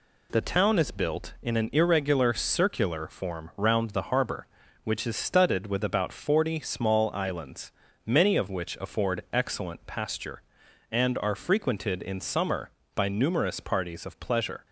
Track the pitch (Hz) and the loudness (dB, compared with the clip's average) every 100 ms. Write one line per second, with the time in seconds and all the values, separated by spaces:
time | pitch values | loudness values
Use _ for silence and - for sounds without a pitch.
0 | _ _ _ 113 - 180 208 214 156 - | _ _ _ -2 2 2 4 4 0 0
1 | 85 80 - - 117 113 110 151 175 160 | -2 -2 -8 -8 -2 0 2 2 4 4
2 | 143 139 123 113 - - 196 - 95 80 | 4 2 2 2 0 2 2 2 0 0
3 | 78 - 92 82 82 - 107 113 113 98 | -8 -6 -6 -6 -8 0 4 4 2 -2
4 | - 131 120 - - _ - _ - 113 | 0 0 0 -4 -10 _ -20 _ -4 -2
5 | 117 - - 185 180 98 101 98 101 98 | -2 -4 2 4 4 2 0 -2 0 0
6 | 92 - - 151 160 160 - - 113 110 | -2 -6 0 2 2 -2 -6 -2 2 2
7 | 110 101 95 87 69 - - _ _ _ | 2 0 -4 -4 -8 -12 -14 _ _ _
8 | - 131 202 170 98 92 85 - 95 - | 2 4 4 2 0 -4 -4 -6 -4 0
9 | 98 92 - 123 - - 90 85 - - | 0 -2 -2 -2 -2 -4 -6 -6 -10 -8
10 | 107 - 78 - _ _ - _ _ 117 | -6 -6 -8 -10 _ _ -20 _ _ 0
11 | 127 123 107 104 - 120 - 107 104 92 | 2 2 -2 -2 0 0 2 -2 -2 -2
12 | - 95 - 156 185 87 - _ _ - | -4 -4 -2 -2 0 -2 -4 _ _ 0
13 | 101 101 143 180 98 - - 101 90 82 | 0 2 2 2 0 -2 -2 0 0 -6
14 | 92 - - 117 - - _ | -10 -12 -2 0 0 -8 _